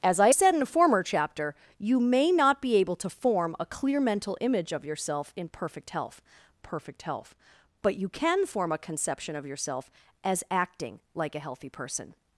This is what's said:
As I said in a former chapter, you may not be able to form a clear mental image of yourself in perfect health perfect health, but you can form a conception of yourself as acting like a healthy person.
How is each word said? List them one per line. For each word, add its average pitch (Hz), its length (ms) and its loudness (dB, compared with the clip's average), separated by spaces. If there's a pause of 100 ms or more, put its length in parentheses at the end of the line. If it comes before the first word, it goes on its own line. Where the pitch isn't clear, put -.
As 185 160 2
I 202 140 8
said 381 220 6
in 302 60 2
a 262 40 2
former 285 380 4
chapter, 151 500 -2 (240)
you 240 220 2
may 254 320 4
not 285 300 4
be 247 140 0
able 185 220 2
to 190 120 -8
form 175 520 0
a 165 60 -4
clear 277 340 -2
mental 208 400 0
image 220 320 0
of 147 140 -6
yourself 147 500 -6
in 170 140 -8
perfect - 400 -10
health 147 320 -6 (380)
perfect - 420 -10
health, - 340 -8 (460)
but 196 140 2
you 190 120 -4
can 339 380 0
form 180 260 -2
a 156 60 0
conception 156 580 -6
of 143 100 -8
yourself 139 440 -8 (340)
as 190 260 0
acting 175 500 -4 (140)
like 156 220 -4
a 151 40 -6
healthy 143 280 -12
person. - 460 -10 (240)